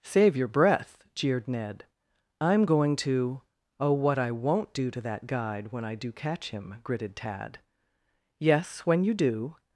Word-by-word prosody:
"Save 200 0 +6
your 130 -1 0
breath," 110 - +3
jeered 130 -5 -1
Ned. 110 -5 -6 0.6
"I'm 200 +7 +5
going 150 -4 +4
to. 130 -1 -1 0.4
Oh, 145 +1 +3
what 140 0 +2
I 125 -2 0
won't 145 - -1
do 130 -2 -2
to 125 0 -8
that 115 -1 -7
guide 110 -4 -5
when 120 -3 -6
I 110 - -6
do 115 +2 -7
catch 155 +8 -6
him!" 105 -2 -11
gritted 110 -6 -5
Tad. 105 -2 -9 0.8
"Yes, 155 +2 +3
when 170 0 +3
you 220 +4 +2
do." 135 - -1
130 Hz, 165 wpm, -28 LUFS, 115-155 Hz, 0.8 s, Save